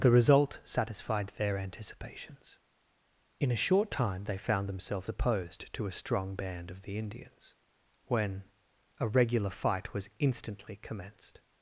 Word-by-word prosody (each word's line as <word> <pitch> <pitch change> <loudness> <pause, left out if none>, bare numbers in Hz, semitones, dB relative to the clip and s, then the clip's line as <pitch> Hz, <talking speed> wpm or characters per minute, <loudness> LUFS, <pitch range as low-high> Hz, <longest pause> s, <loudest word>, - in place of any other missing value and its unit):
The 125 - +8
result 140 +4 +7
satisfied 110 -3 0
their 100 -2 0
anticipations. 95 +2 -7 0.8
In 130 -3 +2
a 115 - +3
short 200 +3 +4
time 100 -7 -1
they 100 -2 -3
found 100 -1 0
themselves 95 0 -3
opposed 95 -8 -2
to - - -3
a - - -6
strong 95 0 -2
band 90 -3 -6
of 95 +2 -13
the 100 +2 -5
Indians, 110 -2 -11 0.5
when, 100 -5 0 0.6
a - - +1
regular 115 -3 +4
fight 95 0 -2
was 100 0 -2
instantly 110 -7 -1
commenced. 100 -1 -11
105 Hz, 140 wpm, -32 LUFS, 95-120 Hz, 0.8 s, The